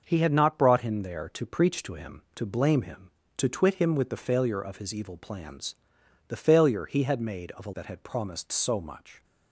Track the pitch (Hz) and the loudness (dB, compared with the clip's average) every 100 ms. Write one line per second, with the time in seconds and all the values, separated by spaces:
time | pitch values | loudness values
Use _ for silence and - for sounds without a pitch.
0 | _ 165 160 147 151 - 131 123 117 107 | _ 2 4 4 4 6 6 6 2 -4
1 | 92 85 80 - 117 - 175 - - 80 | -4 -6 -8 -8 -8 2 2 0 -10 -12
2 | - - _ - 107 110 143 147 92 78 | -12 -16 _ -8 -6 0 2 2 0 -14
3 | 95 _ _ - 131 - 190 185 165 151 | -20 _ _ -4 -4 2 2 2 0 0
4 | 131 107 - 127 127 101 98 - 98 107 | -2 -4 -2 0 0 -2 -8 -10 -8 -8
5 | 101 87 - 101 76 69 - - _ _ | -8 -12 -12 -12 -12 -12 -12 -14 _ _
6 | _ _ _ 110 - 160 156 104 76 139 | _ _ _ -2 6 6 6 2 -2 -2
7 | 131 131 113 95 87 - 104 92 87 90 | 0 -2 -4 -6 -10 -12 -10 -10 -10 -14
8 | - 123 101 82 - - - 110 78 67 | -8 -8 -6 -10 -8 -4 -2 -2 -4 -16
9 | - - _ _ _ | -20 -20 _ _ _